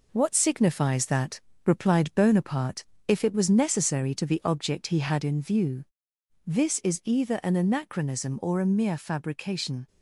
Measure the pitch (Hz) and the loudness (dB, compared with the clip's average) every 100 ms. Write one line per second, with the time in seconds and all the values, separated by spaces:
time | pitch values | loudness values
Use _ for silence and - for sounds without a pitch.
0 | _ 214 302 - 320 - 196 - 143 131 | _ 0 0 2 0 2 2 2 0 0
1 | - 135 131 - - - - 170 196 170 | 0 -2 -2 -8 -20 -4 0 2 4 2
2 | 151 - 208 208 - 143 131 - - - | 2 2 4 4 2 -4 -4 -6 -18 -10
3 | - 208 220 208 180 208 302 214 - 139 | -2 0 0 0 4 4 4 0 0 0
4 | 135 139 151 156 170 156 - 147 - 165 | -2 -4 -2 0 0 -2 -2 -6 -2 -2
5 | 139 151 147 147 143 214 160 127 - _ | 0 0 0 -4 0 0 0 -4 -12 _
6 | _ _ _ _ - 175 311 - 185 170 | _ _ _ _ -4 -2 0 0 -2 -4
7 | - 247 240 226 180 185 180 262 302 - | -2 -2 0 -2 0 2 2 0 -2 -4
8 | 143 131 135 135 175 180 190 202 220 156 | -4 -4 -4 -4 -2 0 2 2 0 -2
9 | - 156 160 147 196 185 - 127 127 _ | -4 -6 -6 -8 -6 -6 -6 -8 -10 _